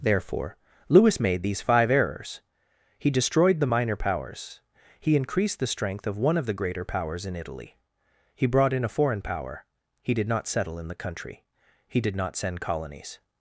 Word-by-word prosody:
Therefore - - -1 0.3
Louis 205 +2 +8
made 90 -1 0
these 100 0 -2
five 120 0 +4
errors: 140 0 0 0.6
he 145 - +1
destroyed 160 +7 +4
the 145 - +2
minor 115 -4 +1
powers, - - -5 0.4
he 155 -1 +3
increased 185 +10 -1
the 130 - -1
strength 105 -2 -4
of 105 -1 -3
one 150 +9 +2
of 155 -8 -1
the 105 - 0
greater 90 -2 -4
powers 85 +4 -5
in 95 -2 -7
Italy, 65 -7 -11 0.6
he 130 - +1
brought 135 +1 +4
in 130 -2 0
a - - -1
foreign 135 -5 0
power, - - -8 0.4
he 125 - 0
did 110 -1 -1
not 115 -1 -1
settle 80 +1 -3
in 80 -1 -10
the 90 - -8
country, - - -10 0.4
he 125 - 0
did 105 -3 -2
not 95 -1 -4
send 90 -3 -4
colonies. 80 -3 -7
115 Hz, 185 wpm, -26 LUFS, 90-135 Hz, 0.6 s, Louis